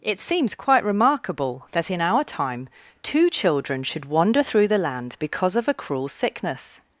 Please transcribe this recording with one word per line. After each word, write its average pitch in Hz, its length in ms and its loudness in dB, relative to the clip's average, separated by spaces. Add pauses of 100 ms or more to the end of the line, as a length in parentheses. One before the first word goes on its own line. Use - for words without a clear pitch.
It - 180 -2
seems 339 360 0
quite - 280 4
remarkable 202 880 0
that 170 180 -2
in 180 100 -2
our 196 220 2
time 131 460 -6 (340)
two 330 260 4
children 139 540 0
should 143 220 -6
wander 175 360 4
through 208 260 2
the 202 120 2
land 127 400 -4
because 180 360 -2
of 233 120 0
a 277 80 0
cruel 135 320 -4
sickness. - 720 -4 (200)